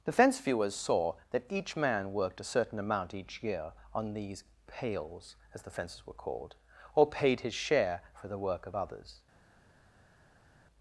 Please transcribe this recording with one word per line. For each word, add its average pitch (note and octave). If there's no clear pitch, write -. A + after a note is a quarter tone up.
The -
fence C4
viewers G#2+
saw E2+
that -
each G3
man A2
worked G2
a -
certain A2
amount G2+
each -
year E2+
on A2
these G2+
"pales" F2
as -
the -
fences F2
were -
called, B1+
or D3+
paid C3
his A2+
share F#2
for -
the G2+
work F#2+
of G2
others. -